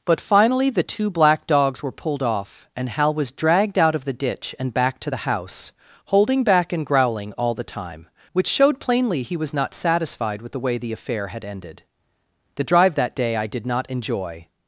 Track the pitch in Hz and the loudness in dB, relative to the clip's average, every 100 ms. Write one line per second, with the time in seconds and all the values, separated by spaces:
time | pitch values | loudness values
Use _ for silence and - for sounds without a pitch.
0 | - 165 - 202 226 254 269 202 - - | 2 0 4 4 6 2 0 0 -4 -4
1 | 208 170 151 156 - 143 139 127 139 - | -4 4 4 4 2 2 2 -2 -10 -6
2 | 160 143 127 107 101 - _ - 127 131 | -6 -2 0 -2 -4 -18 _ -8 -6 0
3 | 151 151 139 - 160 180 208 190 160 151 | 0 0 -6 -2 2 2 2 2 2 0
4 | 135 127 131 98 - - 131 120 127 - | -6 -4 -4 -4 -8 -6 -4 0 0 -2
5 | - 127 135 107 90 - - _ _ - | -8 -4 -2 -2 -4 -14 -16 _ _ -20
6 | _ 196 208 262 220 185 170 165 143 139 | _ 2 4 2 4 2 2 -4 2 2
7 | 127 110 104 - 120 117 117 110 87 82 | 4 0 -6 -2 -2 -2 -6 -8 -10 -12
8 | 85 _ _ 180 180 - 277 277 - 247 | -18 _ _ -2 -2 4 4 2 -2 0
9 | 247 156 123 170 151 147 139 - 170 165 | 0 -2 -4 -4 -4 -2 -4 -2 0 0
10 | 160 - 110 104 113 131 127 123 117 110 | -2 -4 -4 -4 -8 -4 -2 -2 -4 -6
11 | - 113 98 95 98 101 85 82 _ _ | -4 -4 -4 -8 -10 -10 -12 -18 _ _
12 | _ _ _ _ _ - 135 175 185 143 | _ _ _ _ _ -6 2 4 4 2
13 | 123 - 120 113 107 120 110 123 - 127 | -2 0 0 0 -2 -6 -2 -4 -2 -6
14 | 113 110 90 82 82 _ | -4 -4 -4 -10 -18 _